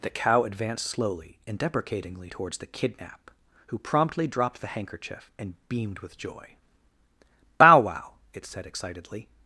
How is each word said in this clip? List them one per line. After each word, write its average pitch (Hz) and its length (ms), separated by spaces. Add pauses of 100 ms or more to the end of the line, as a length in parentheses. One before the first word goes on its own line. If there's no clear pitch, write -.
The - 80
cow 117 360
advanced 110 400
slowly 90 600
and 107 140
deprecatingly 92 720
towards 90 300
the - 80
"kidnap," - 640 (360)
who 113 120
promptly 160 500
dropped 123 320
the 104 80
handkerchief - 680
and 95 180 (120)
beamed 110 320
with - 180
joy. - 380 (1040)
"Bow 156 220
wow!" 90 340 (160)
it - 140
said 92 220
excitedly. 92 600 (180)